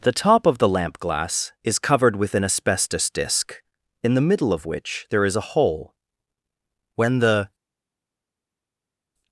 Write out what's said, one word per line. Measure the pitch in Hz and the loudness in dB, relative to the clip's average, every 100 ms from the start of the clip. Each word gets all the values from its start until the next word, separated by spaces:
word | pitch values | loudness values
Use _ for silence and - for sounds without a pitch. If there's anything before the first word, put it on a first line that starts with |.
The | 165 - | 0 0
top | 196 226 175 | 2 4 4
of | 123 | 2
the | 107 | 2
lamp | 92 85 - | 2 -2 -6
glass | 87 76 85 - - _ | -6 -4 -4 -6 -8 _
is | 113 104 | -4 -4
covered | - 139 123 | 0 2 2
with | 98 101 | 2 -2
an | 104 | -2
asbestos | 95 - - 95 - 82 - | -2 -2 -2 -2 -2 -4 -4
disc, | - - - - - _ _ _ _ | -4 -4 -4 -6 -14 _ _ _ _
in | 117 | 0
the | 127 | 2
middle | 156 196 123 | 2 2 0
of | 85 | -2
which | 80 78 - - - | -4 -8 -8 -12 -4
there | 107 | 0
is | 98 | 0
a | 101 - | -2 -2
hole. | 160 120 78 - _ _ _ _ _ _ _ _ _ _ | 0 0 0 -10 _ _ _ _ _ _ _ _ _ _
When | - 117 127 | -2 0 4
the | 117 107 98 _ _ _ _ _ _ _ _ _ _ _ _ _ _ _ _ _ _ | 4 2 -2 _ _ _ _ _ _ _ _ _ _ _ _ _ _ _ _ _ _